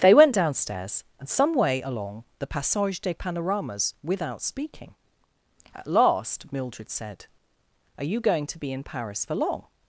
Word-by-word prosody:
They 190 +2 +11
went 305 -3 +11
downstairs 105 - 0 0.2
and 135 +1 -12
some 285 +4 +4
way 210 - +3
along 110 -4 -6 0.2
the 140 - -5
Passage 190 +7 0
des 180 - -1
Panoramas 175 - -2
without 175 +1 -3
speaking. 295 +3 -6 0.8
At - - -13
last 165 - +3
Mildred 125 -5 -7
said: 105 -4 -7 0.7
'Are - - -5
you 190 +11 -1
going 160 -10 +2
to 165 - -6
be 140 -4 -5
in 130 +1 -6
Paris 115 -7 -5
for - - -4
long?' - - -2
150 Hz, 160 wpm, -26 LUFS, 125-195 Hz, 0.8 s, They